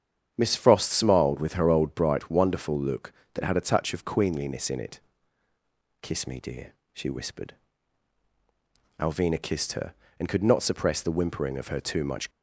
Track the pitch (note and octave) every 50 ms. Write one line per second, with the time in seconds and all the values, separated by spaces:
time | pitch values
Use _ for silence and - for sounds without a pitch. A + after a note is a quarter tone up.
0 | _ _ _ _ _ _ _ - A#2 - - - - B2+ G#2+ G2 - - - -
1 | A2+ A2 G2 F2+ D2+ C#2 D2 C#2+ D#2 D#2 - F2+ E2+ E2+ E2 D#2+ D#2 D2 - -
2 | E2+ D#2 C#2+ C2 - - D#2+ F2 F#2+ F#2+ F2 D#2+ - - D2+ C#2+ C#2 C2+ C2 -
3 | - - _ _ _ _ _ - - F#2 F2+ F2+ - - A#2 - - - - F2
4 | - - - A2 G#2 F#2+ E2 C#2+ C#2+ C#2 C2 B1 - - C2+ B1+ G#1 - - -
5 | _ _ _ _ _ _ _ _ _ _ _ _ _ _ _ _ _ _ _ _
6 | - - - - - B1+ B1+ B1+ - - B1+ B1+ C2 - _ _ _ _ _ -
7 | - C2+ C2+ B1 - - - - - - - _ _ _ _ _ _ _ _ _
8 | _ _ _ _ _ _ _ _ _ _ _ _ _ _ _ - _ _ _ -
9 | D2+ D#2+ D2+ - F2+ E2+ E2 - - - D#2+ D2+ - - - - - - _ _
10 | _ _ _ _ - - - F#2 F#2+ A2+ B2 - - - - - - E2+ D2+ -
11 | - E2+ D#2+ E2+ F2 E2+ - - D2 C2+ C2+ C2+ C2 - D2 C#2 - - - E2+
12 | D2 C#2+ C2 - - - _ _